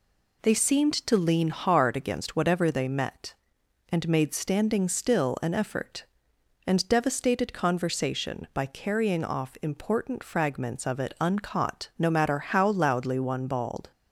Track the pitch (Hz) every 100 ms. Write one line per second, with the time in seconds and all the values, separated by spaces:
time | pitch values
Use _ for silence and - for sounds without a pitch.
0 | _ _ _ _ 220 220 - 277 294 -
1 | - 214 170 165 160 - - 165 127 131
2 | - 80 - - 160 180 165 139 131 139
3 | 131 - - - _ _ _ _ _ 170
4 | 165 160 151 - - 190 214 214 185 -
5 | - 226 131 - 165 190 208 - - -
6 | - _ _ _ _ _ - 185 - 233
7 | 262 - 254 247 240 - 180 175 175 -
8 | 143 131 - - - - 135 - 202 214
9 | 220 170 151 139 131 - 156 147 - 226
10 | - 247 - 175 151 135 123 131 139 127
11 | 131 - 170 202 - 185 131 - - -
12 | 165 160 156 143 - 196 196 196 151 123
13 | 127 131 131 127 131 131 117 - - _
14 | _